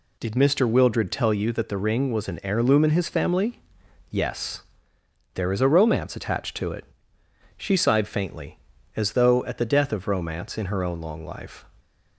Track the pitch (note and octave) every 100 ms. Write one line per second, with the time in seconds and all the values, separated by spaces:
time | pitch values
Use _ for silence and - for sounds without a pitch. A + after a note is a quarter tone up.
0 | _ _ A2+ A2+ C#3 - A#2+ A#2+ B2+ A2+
1 | G2 - A#2 G#2+ G#2+ A#2 G#2+ G2+ G#2+ A2+
2 | C#3 A2 G2 E2+ G2 A2 B2 C#3+ D#3 D#3+
3 | E3+ E3 E3 F3+ A3 - _ - - -
4 | _ G2+ C#2+ - - - _ _ _ _
5 | _ _ _ - F2+ G2 C3+ D#3+ A3+ A#2+
6 | D#2+ - - F#2 - - F2 - - _
7 | _ _ _ _ _ - - F#3+ - A2
8 | G#2 G#2+ G2 D2 C#2+ - _ _ _ -
9 | G#2 - B2 B2 A2+ - A#2 C#3+ C#3+ G2+
10 | G2 F#2+ E2 D#2+ - - G2 G2 F2+ E2+
11 | D#2+ D#2 D#2 - - - - _ _ _
12 | _